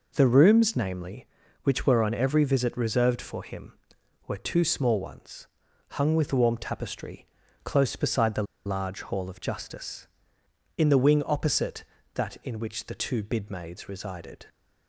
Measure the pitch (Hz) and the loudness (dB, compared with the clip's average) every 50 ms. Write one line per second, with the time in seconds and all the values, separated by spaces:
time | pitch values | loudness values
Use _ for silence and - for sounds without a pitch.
0 | _ _ _ - 139 123 117 135 156 196 220 226 226 - - 131 104 95 92 92 | _ _ _ 4 4 6 8 8 8 10 8 6 4 4 0 -2 -2 -2 -4 -6
1 | 87 90 98 123 - _ _ _ _ _ _ _ _ 139 135 - - 143 123 117 | -8 -8 -10 -12 -16 _ _ _ _ _ _ _ _ -2 -2 2 2 4 4 4
2 | 110 107 110 98 127 135 143 156 151 131 135 123 123 120 - 123 117 113 107 127 | 4 2 2 0 0 2 2 2 2 2 2 0 0 -2 0 0 -2 0 2 2
3 | 120 127 123 117 - - - 98 - - - 90 80 - - _ _ _ - _ | 2 2 2 0 -6 -10 -10 -10 -8 -8 -12 -12 -12 -14 -18 _ _ _ -20 _
4 | _ _ _ _ _ - 107 98 _ - - 170 165 - - - 135 123 113 101 | _ _ _ _ _ -8 -8 -8 _ -2 0 0 0 0 -2 -2 0 0 0 0
5 | 85 76 - - _ - - - - _ _ _ _ _ _ _ _ _ - - | -2 -8 -12 -16 _ -18 -18 -20 -20 _ _ _ _ _ _ _ _ _ -4 0
6 | 143 156 160 160 151 - - 127 120 117 117 117 - - 117 - 113 - - - | 0 2 2 2 2 2 2 2 4 2 2 -2 -6 -8 -6 -6 -6 -10 -8 -10
7 | - - - - _ _ _ _ _ _ _ _ _ - - 143 139 - - - | -10 -12 -12 -14 _ _ _ _ _ _ _ _ _ 0 2 2 2 2 0 -4
8 | - - - 135 117 110 104 - 104 - _ _ _ 101 98 95 95 95 95 - | -4 -2 2 2 0 2 2 -2 -4 -4 _ _ _ -4 -4 -2 -4 -4 -6 -10
9 | - - - 98 92 92 92 - - - 107 - - - - - - - - - | -8 -4 -4 -4 -4 -6 -8 -6 -6 -6 -6 -6 -8 -12 -12 -12 -12 -12 -14 -16
10 | - _ _ _ _ _ _ _ _ _ _ _ _ _ _ - 156 151 143 131 | -18 _ _ _ _ _ _ _ _ _ _ _ _ _ _ 0 2 4 4 6
11 | 123 147 151 147 143 - 147 - - 147 - - 120 90 - - - _ _ _ | 6 4 4 4 2 -2 -4 -2 0 -2 -2 -2 -4 -4 -6 -12 -20 _ _ _
12 | _ _ _ - 113 101 - - _ 131 113 107 113 107 - - - - 110 _ | _ _ _ -6 -6 -6 -6 -10 _ -8 -6 -6 -6 -6 -8 -10 -10 -10 -8 _
13 | - - 127 113 104 104 120 110 101 104 98 90 87 85 87 - - - 98 90 | -4 -4 -2 -4 -2 -2 -4 -4 -4 -6 -10 -8 -8 -10 -12 -12 -10 -12 -12 -8
14 | - 101 92 87 78 73 - _ - - _ _ _ _ _ _ _ | -8 -8 -8 -8 -12 -14 -16 _ -20 -20 _ _ _ _ _ _ _